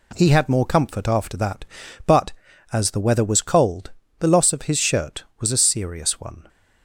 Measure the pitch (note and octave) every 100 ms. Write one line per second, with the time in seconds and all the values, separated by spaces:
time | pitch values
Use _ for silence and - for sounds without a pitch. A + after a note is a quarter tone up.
0 | _ - F3 D#3 D3 B2+ B2 E3 B2+ G#2
1 | G#2 A2+ - G2+ G#2+ G2 - - - -
2 | - D#3 - - _ _ _ A2+ G#2+ G#2
3 | G#2+ A#2 G#2 G#2 - F3 A#2 F2 - -
4 | _ _ E3 F3 - C#3+ - D3+ - A#2
5 | D2+ - _ _ A2 B2+ - A2 F2+ E2+
6 | D#2 - - D2+ - _ _ _